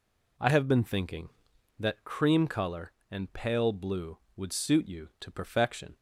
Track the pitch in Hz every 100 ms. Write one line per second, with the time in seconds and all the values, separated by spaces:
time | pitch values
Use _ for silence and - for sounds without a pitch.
0 | _ _ _ _ 120 151 135 127 113 101
1 | 90 82 82 _ _ _ _ - 107 -
2 | - - 151 160 160 - 92 85 85 _
3 | _ 98 95 - 117 117 117 98 95 95
4 | 82 - _ - 95 - - 151 - 85
5 | 80 _ - - 92 113 117 - 82 -